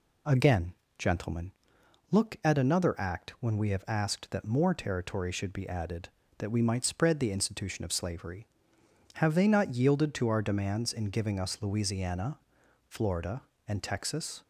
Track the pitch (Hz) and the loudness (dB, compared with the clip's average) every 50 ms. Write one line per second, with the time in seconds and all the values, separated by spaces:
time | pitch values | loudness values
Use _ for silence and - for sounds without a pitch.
0 | _ _ _ _ _ 151 135 127 - 147 123 92 85 87 - _ _ _ _ - | _ _ _ _ _ 2 2 6 6 6 6 6 2 -2 -8 _ _ _ _ -2
1 | - 101 87 87 - 87 82 85 85 95 _ _ _ _ _ _ _ _ _ _ | 0 0 0 0 -2 -6 -6 -6 -8 -10 _ _ _ _ _ _ _ _ _ _
2 | _ _ - 208 226 220 - - - 156 151 143 127 131 165 185 175 - - - | _ _ 4 4 4 2 -6 0 2 2 4 4 4 4 4 4 2 2 0 0
3 | 98 92 85 - _ - - _ - 117 107 104 107 104 98 92 - - 110 104 | -2 -4 -4 -4 _ -16 -12 _ -4 -2 0 0 0 0 0 -2 -2 -2 0 0
4 | 104 101 - - - - - 95 - 107 113 139 170 185 175 - - 104 95 90 | 0 -2 -2 -8 -8 -6 -6 -6 -4 0 0 2 2 2 0 -2 -2 -4 -4 -2
5 | 87 - - 101 90 90 90 - - 92 - 98 92 - 90 90 82 80 85 85 | -4 -4 -4 -4 -4 -4 -4 -4 -6 -6 -6 -8 -8 -6 -4 -6 -4 -6 -8 -10
6 | 87 - _ _ _ _ _ _ 110 104 113 120 117 117 117 123 - - - - | -10 -16 _ _ _ _ _ _ -6 -2 2 2 2 2 2 0 -2 -4 0 2
7 | 165 165 165 147 139 107 95 101 - - 98 - 104 92 - - 90 85 - - | 2 2 4 2 0 -2 0 -2 -4 -4 -4 -6 -6 -6 -6 -8 -6 -6 -4 -4
8 | - 87 85 87 - 87 85 98 - _ _ _ _ _ _ _ _ _ _ _ | -4 -6 -6 -8 -10 -12 -12 -12 -16 _ _ _ _ _ _ _ _ _ _ _
9 | _ _ - - 160 160 156 180 196 214 214 208 202 - 127 120 123 139 143 143 | _ _ 0 2 2 4 4 4 4 6 6 4 2 2 0 4 4 4 4 4
10 | 156 151 - - 123 113 110 110 101 107 101 101 98 98 101 110 117 - - 113 | 2 -2 0 0 0 2 2 2 2 0 0 0 0 -2 -2 -2 -2 -4 -4 -4
11 | 110 101 92 113 104 107 101 98 92 92 - - 107 101 98 107 104 95 101 95 | -4 -2 -2 -2 -2 0 -2 -2 -2 -4 -4 -4 -4 -2 0 0 0 0 -2 -2
12 | 92 87 90 87 95 135 156 _ _ _ _ _ _ _ _ _ _ _ - - | -2 -2 -2 -2 -2 -4 -6 _ _ _ _ _ _ _ _ _ _ _ -4 -2
13 | 113 101 90 85 82 87 107 135 - _ _ _ _ - 104 98 - - 101 - | 0 0 0 0 -2 -4 -6 -8 -10 _ _ _ _ -6 -6 -6 -2 -4 -6 -4
14 | - - - 156 - - - - _ | -4 -6 -6 -6 -8 -8 -12 -14 _